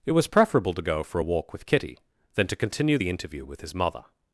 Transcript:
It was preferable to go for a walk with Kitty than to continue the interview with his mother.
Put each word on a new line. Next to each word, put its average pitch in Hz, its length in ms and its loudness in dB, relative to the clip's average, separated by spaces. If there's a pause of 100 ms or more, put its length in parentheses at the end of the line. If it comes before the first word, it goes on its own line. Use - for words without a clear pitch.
It 160 80 0
was 165 140 4
preferable 131 480 4
to 90 80 -4
go 78 220 0
for - 160 -2
a 82 60 2
walk 82 280 -2
with - 140 -12
Kitty 69 320 -2 (380)
than 98 120 2
to - 80 -4
continue 143 440 0
the 92 120 0
interview 73 360 -6
with 69 160 -14
his 82 140 -12
mother. 90 300 -2 (300)